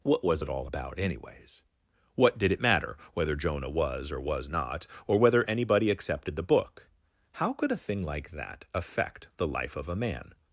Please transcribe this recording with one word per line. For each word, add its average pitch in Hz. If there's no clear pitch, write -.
What 143
was 80
it 71
all 67
about, 67
anyways? -
What 123
did 95
it 90
matter 90
whether 78
Jonah 73
was 69
or 65
was 67
not, 73
or 104
whether 120
anybody 110
accepted -
the 95
book? -
How 226
could 285
a 226
thing 101
like 73
that 55
affect -
the 87
life 65
of 73
a 85
man? 104